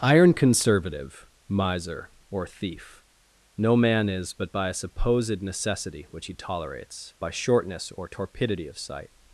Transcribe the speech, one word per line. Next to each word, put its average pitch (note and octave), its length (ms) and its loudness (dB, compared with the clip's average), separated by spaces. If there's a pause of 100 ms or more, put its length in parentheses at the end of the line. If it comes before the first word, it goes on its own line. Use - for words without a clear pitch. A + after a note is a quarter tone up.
Iron D#3+ 300 8
conservative, F2+ 920 2 (200)
miser, F2+ 600 -4 (220)
or F2+ 160 -6
thief, - 560 -12 (520)
no A2+ 220 4
man A2+ 320 4
is F#2 240 -6
but F#2+ 180 -6
by F#2+ 200 -2
a F2+ 40 -6
supposed A2+ 680 0
necessity F#2 680 -6
which E2 180 -14
he F#2 60 -12
tolerates D#2 880 -10
by E2 100 -6
shortness F#2+ 680 0
or F2+ 100 -10
torpidity G2 580 -6
of - 120 -14
sight. - 320 -12 (240)